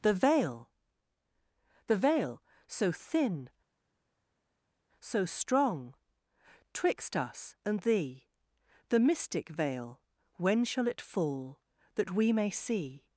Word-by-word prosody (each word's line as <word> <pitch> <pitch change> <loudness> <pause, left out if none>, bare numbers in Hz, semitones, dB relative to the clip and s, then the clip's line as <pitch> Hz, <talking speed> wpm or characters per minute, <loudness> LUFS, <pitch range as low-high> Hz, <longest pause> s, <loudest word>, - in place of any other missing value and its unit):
The 210 -1 +4
veil! 190 - +2 1.1
the 225 - +4
veil! 285 +10 +2 0.2
so 200 -7 +1
thin, 175 - -2 1.5
so 205 -6 0
strong! 180 - +1 0.8
'Twixt 360 - 0
us - - -4
and 210 -2 -1
thee; 155 - 0 0.6
The 235 - +4
mystic 290 - +2
veil! 135 -6 -4 0.4
when 200 +7 +3
shall 245 0 0
it 240 - -3
fall, 140 -6 -4 0.4
That 200 -3 -1
we 220 +4 +4
may 210 -2 +2
see? 150 - -2
200 Hz, 105 wpm, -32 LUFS, 145-240 Hz, 1.5 s, The